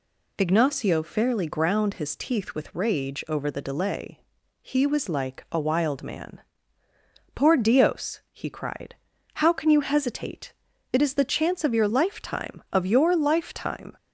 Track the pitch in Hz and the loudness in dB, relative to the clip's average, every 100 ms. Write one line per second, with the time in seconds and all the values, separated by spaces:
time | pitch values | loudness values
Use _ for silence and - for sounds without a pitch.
0 | _ _ _ - 180 196 269 - 202 160 | _ _ _ -2 2 4 4 2 0 0
1 | 160 - 247 233 160 151 165 214 214 - | 0 -2 0 0 -2 0 0 2 0 -2
2 | 147 - - 240 - - - 165 226 160 | -6 -6 -4 -4 -2 -8 -8 -4 -2 0
3 | 135 139 - 156 143 143 135 139 196 - | -2 -6 -6 -4 -2 -4 -6 -4 -2 -4
4 | - - _ _ _ _ - 262 277 294 | -8 -16 _ _ _ _ -4 0 0 0
5 | 208 147 131 - - 165 151 165 165 139 | -2 -2 -4 -8 -6 -2 0 0 0 -2
6 | 135 - - - _ _ _ _ _ _ | -8 -10 -12 -16 _ _ _ _ _ _
7 | _ _ _ - 294 320 214 262 185 - | _ _ _ 2 4 6 4 6 4 2
8 | - - _ - 151 - 127 - - - | -12 -14 _ -10 -10 -8 -10 -10 -14 -16
9 | _ _ _ - 311 339 311 302 277 294 | _ _ _ 0 2 2 4 4 4 0
10 | - - - - - _ _ _ _ 240 | 0 -6 -10 -10 -18 _ _ _ _ 0
11 | 285 - 277 - 320 370 285 226 208 233 | 2 2 0 0 0 0 0 2 2 2
12 | 370 - - - - - _ 190 185 233 | 0 -4 -8 -6 -6 -12 _ -2 4 4
13 | 330 359 285 330 - - - - - - | 4 2 2 0 -2 -8 -6 -6 -12 -18
14 | _ | _